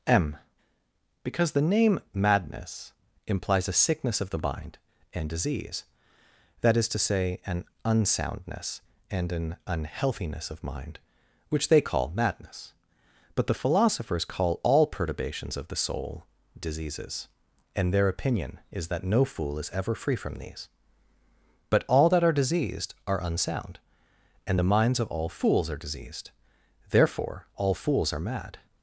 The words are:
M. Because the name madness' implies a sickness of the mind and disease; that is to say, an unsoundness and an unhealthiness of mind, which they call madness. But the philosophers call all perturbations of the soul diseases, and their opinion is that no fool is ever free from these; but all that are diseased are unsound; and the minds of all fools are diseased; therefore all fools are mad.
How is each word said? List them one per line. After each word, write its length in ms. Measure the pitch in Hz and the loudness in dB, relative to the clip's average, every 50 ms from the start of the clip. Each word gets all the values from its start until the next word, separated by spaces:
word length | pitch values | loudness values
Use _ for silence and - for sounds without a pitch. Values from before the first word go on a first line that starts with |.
| _ | _
M. 280 | - 127 104 82 76 73 - _ _ _ _ _ _ _ _ _ _ _ _ _ _ _ _ _ | 6 4 4 4 2 -4 -10 _ _ _ _ _ _ _ _ _ _ _ _ _ _ _ _ _
Because 280 | - - - 175 156 | -6 0 0 0 2
the 100 | - 143 | 2 2
name 380 | 147 165 196 226 226 220 190 - - _ - | 2 4 4 4 4 4 2 0 -4 _ -2
madness' 800 | 95 101 104 101 101 90 67 57 53 95 - - - - - _ _ _ _ _ _ _ | 2 4 4 4 4 2 -4 -10 -10 -12 -12 -14 -14 -16 -18 _ _ _ _ _ _ _
implies 420 | - 101 92 - - 98 95 90 - | -4 -2 -2 2 2 2 2 2 0
a 40 | 90 | 0
sickness 460 | - - - 156 - - 123 - - | 0 2 2 0 0 -2 -4 -2 -2
of 120 | 101 90 | -4 -4
the 80 | - 80 | -4 -4
mind 400 | 76 73 - 78 76 73 - _ _ _ _ _ _ _ - | -2 -4 -4 -4 -10 -12 -14 _ _ _ _ _ _ _ -6
and 160 | 87 80 76 | -6 -4 -4
disease; 540 | 82 82 90 147 143 - - - - - - _ _ _ _ _ _ _ _ _ _ _ _ _ _ _ | -4 -4 -2 -2 -4 -4 -6 -8 -10 -10 -12 _ _ _ _ _ _ _ _ _ _ _ _ _ _ _
that 140 | - 117 110 | 2 4 4
is 120 | 117 113 | 4 2
to 120 | - - - | 0 -2 -2
say, 400 | - - 104 95 92 90 90 - _ | 0 0 0 0 0 0 -2 -4 _
an 200 | - 87 87 - _ _ _ _ | -4 -4 -4 -4 _ _ _ _
unsoundness 960 | 117 113 113 104 - - - 76 73 76 - 92 - 78 - - - - - _ _ _ _ _ _ | 2 4 4 4 2 0 -2 -2 -4 -6 -8 -8 -10 -10 -8 -8 -10 -10 -12 _ _ _ _ _ _
and 200 | 104 92 87 87 | -4 -2 -2 -2
an 260 | 87 82 82 80 80 _ _ | -2 -2 -2 -4 -6 _ _
unhealthiness 840 | - 87 82 78 76 - - - 135 123 - 90 78 76 73 - - | -4 -2 -2 -2 -6 -4 -2 -2 -2 -2 -4 -6 -6 -6 -8 -8 -10
of 140 | 76 - - | -10 -8 -8
mind, 360 | 71 69 67 67 80 78 - _ _ _ _ _ _ _ _ _ _ | -8 -6 -8 -10 -10 -14 -16 _ _ _ _ _ _ _ _ _ _
which 180 | 151 143 - - | -2 -2 4 6
they 140 | 160 156 | 6 4
call 300 | 143 - - 69 62 67 82 | 6 4 0 0 0 0 -2
madness. 580 | 104 117 101 - - - - - - - - _ _ _ _ _ _ _ _ _ _ _ _ - | 0 0 0 -2 -4 -14 -18 -16 -18 -18 -18 _ _ _ _ _ _ _ _ _ _ _ _ -2
But 100 | - 117 | -2 0
the 80 | - 120 | 0 0
philosophers 680 | - - 131 156 190 226 220 - - - - 92 82 - | 0 2 2 4 6 4 4 2 0 -2 -2 -2 -2 -2
call 340 | - - - 92 87 85 - | -4 -2 0 2 2 2 2
all 240 | - 120 135 156 156 | 2 4 6 6 4
perturbations 720 | 147 - - 87 78 73 - 65 71 - - - 76 - 71 | 4 2 -2 -2 -2 0 -2 -4 -4 -4 -6 -8 -6 -6 -6
of 100 | 69 - | -8 -6
the 80 | - | -6
soul 480 | - - - - - 67 - - 82 - _ _ _ _ _ _ - | -6 -4 -4 -4 -4 -4 -6 -8 -10 -14 _ _ _ _ _ _ -8
diseases, 680 | - 82 78 80 78 76 - - - - - - - _ _ _ _ _ _ _ _ _ _ | -6 -4 -4 -4 -6 -6 -6 -8 -10 -10 -10 -12 -12 _ _ _ _ _ _ _ _ _ _
and 160 | 104 92 90 | 0 0 2
their 160 | 92 98 101 98 | 4 4 2 2
opinion 520 | 92 - - 135 123 98 73 - - - - _ | 0 0 0 0 0 0 -2 -4 -10 -14 -20 _
is 160 | - 101 82 - | -8 -8 -4 -4
that 160 | 87 - - | -4 -4 0
no 220 | 92 101 120 135 | 2 4 4 2
fool 320 | - - - 78 71 73 76 | 2 0 -4 -4 -2 -2 -4
is 120 | 73 - | -6 -4
ever 240 | - 95 92 - 113 | -4 -4 -2 -2 -4
free 220 | - - - 131 | -2 -2 -2 -2
from 200 | 107 - 76 76 | -2 -4 -8 -8
these; 340 | 78 78 - - - - _ _ _ _ _ _ _ _ _ _ _ _ _ _ _ _ _ _ _ _ _ | -8 -10 -12 -14 -16 -18 _ _ _ _ _ _ _ _ _ _ _ _ _ _ _ _ _ _ _ _ _
but 160 | 110 104 - - | 2 2 4 4
all 200 | 117 135 156 170 | 6 6 6 6
that 160 | 180 175 170 | 6 4 4
are 80 | 170 | 4
diseased 640 | 151 143 135 127 160 175 135 92 - 85 - - - _ _ | 4 2 2 2 0 0 -2 -2 -4 -6 -8 -10 -10 _ _
are 160 | - 98 90 | -2 -2 0
unsound; 580 | 87 87 85 - - 165 165 - 95 92 90 - _ _ _ _ _ _ _ _ _ _ _ _ _ | 0 -2 -2 -2 -2 -2 -4 -6 -6 -8 -14 -16 _ _ _ _ _ _ _ _ _ _ _ _ _
and 120 | - 95 | 0 2
the 140 | 92 87 92 | 2 4 4
minds 300 | 101 107 113 120 127 - | 4 4 4 2 2 0
of 100 | 117 - | -2 -2
all 180 | - 80 80 85 | -2 -4 -4 -4
fools 400 | - - - 233 147 98 80 78 | -4 0 2 4 4 4 2 0
are 80 | 78 | -6
diseased; 540 | 71 78 76 78 - - - 87 - - - _ _ _ _ _ _ _ _ _ _ _ - | -6 -8 -8 -8 -10 -10 -12 -14 -14 -16 -16 _ _ _ _ _ _ _ _ _ _ _ 2
therefore 580 | - 110 156 160 - - - - - 92 - _ _ | 4 4 4 4 2 -6 -6 -6 -8 -12 -14 _ _
all 180 | - 101 98 92 | -2 0 0 0
fools 380 | - - 147 143 107 80 - | 0 0 0 2 2 0 0
are 80 | 80 76 | -2 -4
mad. 380 | 85 107 127 107 - - - - _ _ _ _ | -4 -4 -6 -6 -8 -10 -16 -18 _ _ _ _